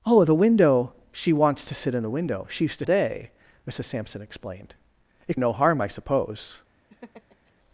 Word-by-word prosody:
"Oh, 220 -5 +6
the 155 -1 +4
window 160 - +4 0.2
she 170 - -1
wants 150 -2 +2
to 150 - -7
sit 135 -2 -3
in 120 -2 -2
the 110 - -5
window. 160 +6 -5
She 165 - -2
used - - -6
to - - -6
day," - - -1 0.3
Missus - - -8
Sampson 105 - -8
explained. 100 -2 -15 0.5
"It - - -3
no 120 -2 +1
harm, 145 +1 +2
I 100 - -1
suppose?" 110 -3 -5
140 Hz, 170 wpm, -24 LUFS, 120-165 Hz, 0.5 s, Oh